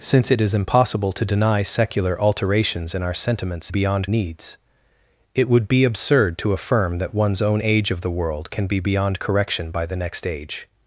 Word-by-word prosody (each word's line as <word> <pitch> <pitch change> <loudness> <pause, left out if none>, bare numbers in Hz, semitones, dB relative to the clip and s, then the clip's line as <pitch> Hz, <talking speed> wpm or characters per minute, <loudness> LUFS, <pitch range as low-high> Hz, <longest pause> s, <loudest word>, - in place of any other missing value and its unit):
Since 135 -1 +4
it 125 -4 +3
is 105 0 +2
impossible 105 -1 +2
to 95 - -4
deny 105 0 +1
secular 100 -4 +3
alterations 100 -4 0
in 95 - -4
our 90 0 -3
sentiments 90 -3 0
beyond 100 -1 -1
needs, 100 -7 -3 0.8
it 130 -1 +1
would 120 -4 +3
be 130 +2 +3
absurd 110 - +3
to 105 -2 -1
affirm 95 -4 -1
that 95 - -6
one's 105 -1 +1
own 105 0 +1
age 110 -1 +1
of 90 -2 -4
the 90 - -3
world 80 -2 -5
can 100 -3 -5
be 100 0 -1
beyond 100 0 -1
correction 100 -5 -2
by 85 0 -3
the 95 +3 -7
next 90 0 -4
age. 75 -5 -8
100 Hz, 190 wpm, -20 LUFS, 90-110 Hz, 0.8 s, Since